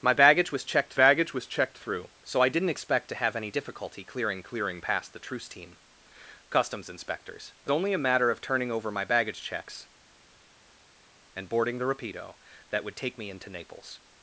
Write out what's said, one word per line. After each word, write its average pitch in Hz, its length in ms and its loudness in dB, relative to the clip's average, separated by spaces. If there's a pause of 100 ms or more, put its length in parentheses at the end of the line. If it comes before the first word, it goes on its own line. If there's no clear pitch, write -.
My 123 100 6
baggage 151 380 8
was 135 120 -2
checked - 320 0
baggage 143 400 6
was 127 120 -4
checked - 340 -2
through, 92 300 -4 (140)
so - 180 0
I 127 80 6
didn't 170 200 0
expect - 400 -2
to 113 60 -6
have 113 200 0
any 110 140 -4
difficulty 104 560 -6
clearing 104 380 -4
clearing 95 400 -4
past 98 320 -2
the - 80 -14
truce - 260 -10
team 87 320 -16 (720)
Customs 113 400 0
inspectors. - 640 -10 (120)
It 139 60 -4
only 185 220 2
a 180 60 0
matter 127 300 4
of 117 140 -2
turning 127 280 0
over 110 200 -2
my 101 140 -4
baggage 110 360 0
checks, - 460 -10 (1500)
and 95 140 -10
boarding 117 300 0
the 123 60 -2
rapido 95 500 -6 (340)
that 104 160 -2
would 104 100 -8
take 127 220 -6
me 107 120 -10
into 95 200 -12
Naples. - 500 -14 (240)